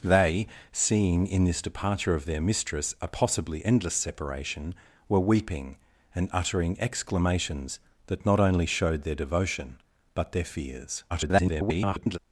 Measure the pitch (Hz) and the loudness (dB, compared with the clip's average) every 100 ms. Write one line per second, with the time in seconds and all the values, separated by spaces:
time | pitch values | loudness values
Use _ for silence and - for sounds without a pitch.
0 | 90 95 85 90 110 - - - - 107 | 6 6 6 2 -4 -10 -10 -4 2 4
1 | 95 87 95 95 90 85 - - 98 98 | 4 4 2 4 2 2 -6 -4 -4 -2
2 | - 82 76 78 87 110 - 76 - - | 0 0 0 -2 0 0 -2 -4 -4 -6
3 | - - 123 - 80 78 101 120 87 - | -10 -2 0 0 -4 -4 2 2 2 -4
4 | - - 73 69 69 - 78 - - _ | -4 -6 -8 -6 -8 -8 -8 -10 -18 _
5 | _ 98 92 110 107 78 67 - _ _ | _ 2 4 2 2 -8 -8 -16 _ _
6 | _ 90 92 90 87 95 85 98 110 - | _ -4 -2 0 0 0 0 -2 -4 -4
7 | - 95 90 90 - 76 67 - _ _ | -2 0 2 2 -2 -6 -8 -12 _ _
8 | - 92 104 101 98 90 82 - 87 80 | -8 -2 2 4 4 4 2 0 0 0
9 | 76 73 71 85 92 - 65 64 _ _ | -4 -4 -2 0 0 -4 -10 -16 _ _
10 | _ - 80 90 82 - 67 65 69 - | _ -6 -4 -4 -4 -8 -8 -10 -10 -12
11 | - 82 76 95 90 78 101 85 101 98 | -6 -4 2 4 4 2 0 0 0 0
12 | 110 - _ | -4 -4 _